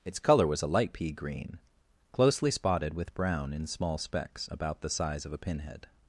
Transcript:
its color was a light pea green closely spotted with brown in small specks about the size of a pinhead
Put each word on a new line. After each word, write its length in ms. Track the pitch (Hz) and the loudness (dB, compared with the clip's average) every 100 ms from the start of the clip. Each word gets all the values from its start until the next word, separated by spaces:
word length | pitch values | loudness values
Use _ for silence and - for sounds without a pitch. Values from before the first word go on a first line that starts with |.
its 140 | - - | -8 -2
color 300 | - 147 80 | 6 8 6
was 160 | 73 | 2
a 40 | 76 | 2
light 260 | 92 113 | 2 2
pea 180 | - 82 | -2 -6
green 480 | 73 76 - - - _ _ _ _ _ | -4 -6 -6 -10 -14 _ _ _ _ _
closely 380 | - 131 - 147 | 4 4 4 0
spotted 460 | - 95 87 76 | 2 2 2 0
with 180 | 82 85 | -2 -6
brown 400 | - 92 82 69 | -2 0 0 -2
in 140 | 76 78 | -4 -6
small 320 | - 87 78 | -4 -2 -2
specks 500 | - 87 - - - | -4 -6 -6 -10 -10
about 300 | - 80 76 | -4 -4 -4
the 100 | 78 | -6
size 360 | - 78 73 73 | -2 -2 -4 -6
of 60 | |
a 40 | 76 | -6
pinhead 500 | 90 78 73 - - _ | -4 -6 -6 -12 -18 _